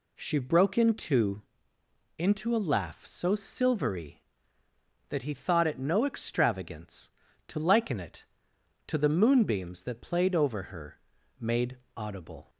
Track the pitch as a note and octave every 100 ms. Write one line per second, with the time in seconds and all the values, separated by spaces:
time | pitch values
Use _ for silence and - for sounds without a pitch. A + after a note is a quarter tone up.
0 | _ - - D3 B2+ E3 G3 A#3 A3+ A3
1 | - B2+ G2+ G2+ _ _ _ _ _ _
2 | _ - F3+ G3+ A#3 A#3 F#3 A2+ E2+ -
3 | - - F3 G#3 - - B3+ A3+ C3+ F#2
4 | D2+ - _ _ _ _ _ _ _ _
5 | _ C#3+ B2+ C#3+ - E3+ D#3+ C3+ C3+ F#3
6 | C4+ - - - C3+ F#2+ E2+ D#2+ D#2+ -
7 | - _ _ _ - D3+ D#3+ A3 A#3 A2
8 | E2+ - _ _ _ _ _ _ - D3
9 | D3 D#3+ A3+ C4+ D#3 G2+ F2 F2+ - A#2+
10 | - F3 F3+ F3 C#3+ A2 F#2 F2+ D2 -
11 | _ _ _ _ A2+ A#2+ B2 C3 _ -
12 | G#2+ G2 E2 D2+ -